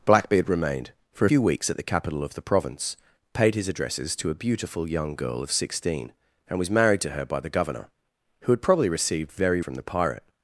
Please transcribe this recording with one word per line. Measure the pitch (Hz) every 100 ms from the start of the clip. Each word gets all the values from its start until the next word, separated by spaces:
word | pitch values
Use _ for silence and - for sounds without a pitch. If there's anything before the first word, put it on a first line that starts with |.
Blackbeard | - 104 - 98 90
remained | 87 78 65 62 _ _
for | - 101
few | 143
weeks | 104 71 -
at | -
the |
capital | - 85 - 73
of | 73
the | -
province; | - 98 69 - - - _ _ _
paid | - 113 107
his | 95
addresses | 80 65 - 73
to | - 82
a | 78
beautiful | 117 113 - - 82
young | 82 76 69
girl | 64 60
of | 69
sixteen, | - - - 87 76 60 _ _ _ _
and | 90
was | 90
married | 110 113 101
to | 78
her | 71 67
by | 71
the | 76
governor, | 90 80 60 - _ _ _ _ _
who | -
had | 123
probably | - 185 104
received | 80 - 82 78
very | - 92 90
from | 82
the | 65
pirate. | - 87 82 60 _ _